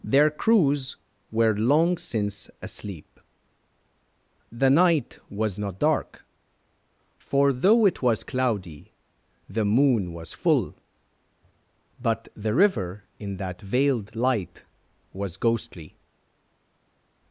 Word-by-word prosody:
Their 145 +3 +4
crews 145 - +2 0.3
were 110 -1 +2
long 150 +11 +2
since 105 - 0
asleep. 95 -7 -3 1.3
The 130 +4 +2
night 160 -2 +2
was 105 -1 -2
not 100 -3 -5
dark, 155 +3 -1 0.9
for 140 0 +1
though 210 - +4
it 190 - 0
was 120 -3 +2
cloudy 105 - -3 0.6
the 110 +2 -1
moon 110 -5 +2
was 85 0 -4
full, - - 0 1.2
but 115 -2 -2
the 105 0 -3
river 105 - +1
in 100 -2 -6
that 90 -1 -6
veiled 120 0 0
light 115 -6 -2 0.5
was 100 -2 -5
ghostly. 110 -8 -2
115 Hz, 100 wpm, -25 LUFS, 100-140 Hz, 1.3 s, Their